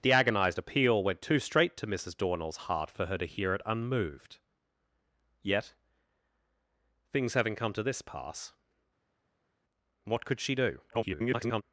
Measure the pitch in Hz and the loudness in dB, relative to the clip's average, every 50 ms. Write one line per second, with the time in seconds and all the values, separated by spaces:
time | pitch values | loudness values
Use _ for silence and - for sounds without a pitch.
0 | - 127 131 127 131 120 110 101 95 90 85 - - - - 143 131 123 113 104 | 6 6 6 6 6 6 4 4 4 2 2 0 -8 -2 2 4 4 6 6 4
1 | 95 98 90 - - - 156 139 - - - 151 170 - - - - 107 117 110 | 4 2 0 -2 0 0 0 0 0 2 4 4 4 4 0 -8 -4 -4 -4 -4
2 | - - - - 101 90 90 85 80 80 78 - - - 90 78 78 - - - | -4 -8 -4 -2 0 0 0 -2 -2 -6 -6 -8 -4 -2 -2 -2 -2 -6 -4 -6
3 | 95 85 95 85 90 82 - - 98 92 95 101 - 113 110 113 117 120 131 120 | -4 -4 -2 -4 -4 -6 -4 -4 -2 0 -2 -2 -2 -4 -4 -4 -2 -2 -2 -2
4 | 98 76 71 - - - - _ _ _ _ _ _ _ _ _ _ _ _ _ | -2 -4 -6 -12 -18 -20 -20 _ _ _ _ _ _ _ _ _ _ _ _ _
5 | _ _ _ _ _ _ _ _ - 98 98 104 - - _ _ _ _ _ _ | _ _ _ _ _ _ _ _ -2 0 0 0 -2 -4 _ _ _ _ _ _
6 | _ _ _ _ _ _ _ _ _ _ _ _ _ _ _ _ _ _ _ _ | _ _ _ _ _ _ _ _ _ _ _ _ _ _ _ _ _ _ _ _
7 | _ _ - 143 127 117 - 131 110 110 107 - 117 110 98 - 107 131 131 - | _ _ -2 -2 -2 2 2 2 2 2 -2 -2 -2 -2 -2 -2 -2 -2 -4 -6
8 | - - - 65 64 73 - - - - _ _ _ _ _ _ _ _ _ _ | -10 -10 -10 -10 -10 -10 -10 -12 -14 -14 _ _ _ _ _ _ _ _ _ _
9 | _ _ _ _ _ _ _ _ _ _ _ _ _ _ _ _ _ _ _ _ | _ _ _ _ _ _ _ _ _ _ _ _ _ _ _ _ _ _ _ _
10 | _ 104 113 117 - - 135 - - - 135 127 127 104 64 - _ _ - 117 | _ -2 -2 -2 0 -2 -4 -2 -2 -2 0 2 0 0 0 -4 _ _ -4 -2
11 | 113 - - 76 113 123 127 120 - 117 120 107 - _ | -2 -2 -4 -2 -2 -2 -2 0 0 -2 -2 -2 -4 _